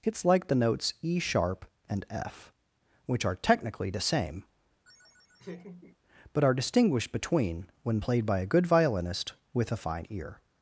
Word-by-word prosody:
It's 220 -4 -3
like 180 +1 +5
the 140 - +2
notes 115 -3 +1
E 170 +2 0
sharp 90 - -1 0.2
and 100 -3 -5
F, - - -9 0.5
which 125 -2 -1
are 100 -4 -1
technically 230 - +1
the - - -5
same, - - -1 1.9
but 150 - +2
are 130 -2 +5
distinguished 135 - +2
between 90 - -2
when 115 -2 0
played 120 +2 0
by 100 -3 0
a 90 - -4
good 175 - +4
violinist 140 - +2 0.2
with 120 -3 -1
a 115 - -2
fine 80 -4 -7
ear. - - -11
120 Hz, 155 wpm, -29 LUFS, -, 1.9 s, like